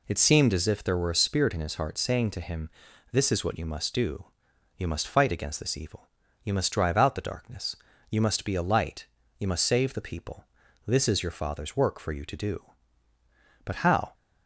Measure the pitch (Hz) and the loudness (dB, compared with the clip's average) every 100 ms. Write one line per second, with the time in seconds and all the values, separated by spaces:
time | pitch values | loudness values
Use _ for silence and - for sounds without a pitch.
0 | - 107 - 151 131 92 95 101 - 90 | -4 0 6 8 8 4 2 0 0 0
1 | 87 82 - 151 135 82 78 - 78 - | 0 2 2 2 0 0 -6 -4 -4 -4
2 | - 123 110 95 85 82 78 - - - | 0 0 0 -2 -6 -6 -6 -12 -20 -20
3 | _ 123 - 107 85 - 82 76 - - | _ 0 2 0 -2 -4 -6 -4 -4 -2
4 | 85 71 - _ _ _ _ _ 90 76 | -2 -4 -12 _ _ _ _ _ -4 -4
5 | - - 139 82 73 - - 76 78 - | 0 2 2 0 -6 -8 -8 -8 -10 -14
6 | _ _ _ _ - 98 - - 90 95 | _ _ _ _ -4 -2 0 2 2 4
7 | 135 - - - - 120 - - _ _ | 4 2 -8 -10 -14 -10 -10 -12 _ _
8 | _ 110 110 - - 92 87 107 85 - | _ 0 2 0 -2 -2 2 2 0 -8
9 | - _ _ _ 98 90 - 123 131 - | -20 _ _ _ -2 0 2 2 2 -4
10 | - 85 - - _ _ _ _ - 131 | -8 -10 -10 -14 _ _ _ _ 0 2
11 | - 98 87 - 76 78 76 - 123 - | 4 2 0 -4 -4 -4 -6 0 0 0
12 | - 73 71 - 104 95 - _ _ _ | -8 -6 -8 -6 -4 -4 -10 _ _ _
13 | _ _ _ _ _ _ - - 175 156 | _ _ _ _ _ _ -8 0 2 2
14 | - _ _ _ | 0 _ _ _